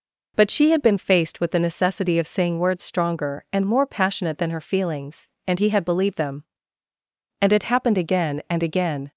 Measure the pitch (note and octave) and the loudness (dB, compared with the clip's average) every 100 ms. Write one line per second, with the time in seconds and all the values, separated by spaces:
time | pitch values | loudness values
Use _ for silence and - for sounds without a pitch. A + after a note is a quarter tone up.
0 | _ _ _ - G#3+ - D4+ D#4+ A3+ G3+ | _ _ _ 2 2 4 4 4 2 2
1 | - F#3 D#3+ - E3+ E3+ E3+ - F#3 - | 2 2 2 -2 -2 0 0 0 -2 0
2 | F3+ E3 D#3+ - F3 E3 F3+ F3+ - - | 0 0 -2 -2 -2 0 -2 -2 -4 -2
3 | E3+ E3 C#3+ C#3 _ G3 G3 A#3+ C#4 - | -2 -2 -4 -6 _ -2 0 0 0 0
4 | F#3+ - E3+ D3+ E3 E3 - F#3+ F3+ D3 | -2 0 -4 -2 -4 -4 -4 -2 -2 -4
5 | C#3 - - _ - F3+ G#3 G3+ F3 F3 | -8 -14 -20 _ -4 0 2 2 0 0
6 | G3 - D3 C#3 _ _ _ _ _ _ | 0 -2 -4 -6 _ _ _ _ _ _
7 | _ _ _ _ G3 G#3 - B3 A#3+ G3 | _ _ _ _ 2 2 2 0 2 0
8 | E3 F#3 D#3+ C#3+ - E3+ E3 F3+ F3+ C#3+ | 0 0 0 -4 -4 -2 0 0 -2 -4
9 | C#3 | -8